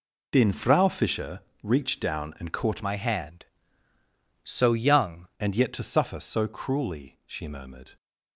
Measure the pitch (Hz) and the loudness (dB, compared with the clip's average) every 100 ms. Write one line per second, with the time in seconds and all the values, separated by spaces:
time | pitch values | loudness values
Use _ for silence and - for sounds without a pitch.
0 | _ _ _ 135 110 - 117 151 190 - | _ _ _ 4 4 2 2 4 4 2
1 | 104 - 73 85 _ _ 104 131 - - | 0 0 -6 -10 _ _ 0 0 2 -2
2 | 95 78 76 - 85 - 117 101 101 101 | -2 -2 -6 -8 -8 -2 -2 -2 -4 -4
3 | 117 101 76 85 - _ _ _ _ _ | -2 -4 -6 -16 -20 _ _ _ _ _
4 | _ _ _ _ - - 123 117 123 143 | _ _ _ _ -6 2 4 4 4 4
5 | 95 82 90 _ 104 101 123 - 107 156 | 2 -8 -18 _ 0 2 2 0 2 0
6 | 139 120 - 113 107 - - 139 117 78 | 0 -4 -2 0 -2 -2 -2 0 0 -4
7 | 67 _ _ - 78 71 67 64 64 - | -10 _ _ -10 -8 -8 -12 -16 -18 -20
8 | _ _ _ | _ _ _